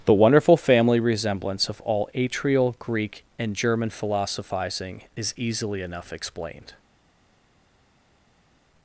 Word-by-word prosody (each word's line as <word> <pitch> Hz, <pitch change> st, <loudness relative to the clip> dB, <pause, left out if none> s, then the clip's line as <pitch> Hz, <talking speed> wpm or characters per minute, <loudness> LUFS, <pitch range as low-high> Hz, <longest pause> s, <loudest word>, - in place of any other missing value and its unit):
The -, -, +7 dB
wonderful 145 Hz, -, +7 dB
family 120 Hz, -4 st, +5 dB
resemblance 100 Hz, -4 st, -1 dB
of 105 Hz, -, -9 dB
all 105 Hz, -2 st, -2 dB
Atrial, 125 Hz, -1 st, +1 dB
Greek, 110 Hz, -3 st, -5 dB
and 110 Hz, -3 st, -4 dB
German 115 Hz, +1 st, 0 dB
philosophizing 100 Hz, -3 st, -5 dB
is 110 Hz, -3 st, -3 dB
easily 110 Hz, -5 st, -4 dB
enough 85 Hz, -1 st, -11 dB
explained. -, -, -10 dB
110 Hz, 100 wpm, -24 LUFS, 100-120 Hz, -, The